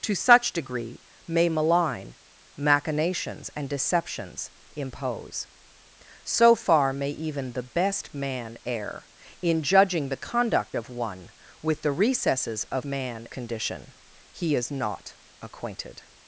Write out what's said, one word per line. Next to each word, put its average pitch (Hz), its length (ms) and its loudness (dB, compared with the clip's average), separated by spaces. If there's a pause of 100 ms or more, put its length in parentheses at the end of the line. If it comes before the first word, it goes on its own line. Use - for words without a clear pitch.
To 214 140 0
such - 380 6
degree 131 500 -6 (240)
may 170 220 4
malign 156 640 2 (420)
machinations 147 960 0
and 143 140 -6
deceptions - 800 -4 (240)
impose. 131 720 -6 (760)
So 233 320 6
far 143 380 4
may 139 180 -2
even 143 420 -4
the 123 100 -4
best 175 500 -2
man 127 520 -4
err, 107 440 -4 (320)
in 165 200 2
judging 180 480 4
the 131 80 -2
conduct 190 600 0
of 120 140 -4
one 107 440 -6 (300)
with 156 200 0
the 147 100 2
recesses 147 720 0
of 135 220 -4
man 127 460 -6
condition 110 640 -6 (380)
he 156 240 0
is 123 160 -2
not 120 440 -4 (260)
acquainted. - 600 -10 (240)